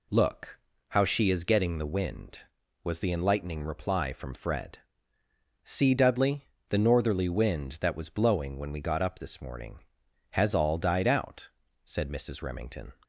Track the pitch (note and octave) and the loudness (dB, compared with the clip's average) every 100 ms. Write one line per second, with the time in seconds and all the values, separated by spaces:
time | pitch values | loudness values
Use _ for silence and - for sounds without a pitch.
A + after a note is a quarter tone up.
0 | _ G#2+ F2 - - - _ _ _ G2+ | _ 2 2 -2 -18 -20 _ _ _ 0
1 | G2 - G2+ F#2 E2+ G#2+ F2+ D#2+ D2+ F2+ | 2 2 2 2 2 2 2 -2 -2 -2
2 | E2 G1+ G1+ - - _ _ _ E2+ E2+ | -4 -6 -14 -18 -20 _ _ _ -6 -2
3 | F#2 E2+ F#2 G2+ F2 D#2 D2+ D2+ - F#2 | -2 0 2 0 -2 -6 -6 -6 -2 -2
4 | C#2 C2 C#2+ B1+ E2+ D2 G1+ - _ _ | -2 -6 -10 -6 -4 -4 -6 -18 _ _
5 | _ _ _ _ _ _ - - C3+ B2+ | _ _ _ _ _ _ -6 0 2 6
6 | B2+ B2 C3+ C#3+ _ _ _ G2+ A2 B2 | 4 4 0 0 _ _ _ 2 6 6
7 | A2+ F#2 F2+ F2+ A2 E2 C2+ - F2+ D2 | 4 2 2 2 2 0 -4 -2 -2 -2
8 | E2 - A2+ F#2+ C#2 C2+ C#2+ D2 D#2+ D#2 | -6 0 2 2 -2 -6 -6 -4 -2 0
9 | F#2 - C#2+ - B1+ A#1+ A1+ - _ _ | -2 -4 -8 -8 -8 -10 -12 -14 _ _
10 | _ _ _ - G#2 G2 D2+ E2 F2+ F#2 | _ _ _ 0 2 4 2 2 2 2
11 | G2+ C#3 - - - _ _ _ - - | 2 0 -4 -16 -20 _ _ _ -6 -4
12 | C#2+ C#2+ - C#2 C2+ B1 A#1+ - G1+ - | -2 -4 -4 -4 -6 -8 -10 -12 -12 -16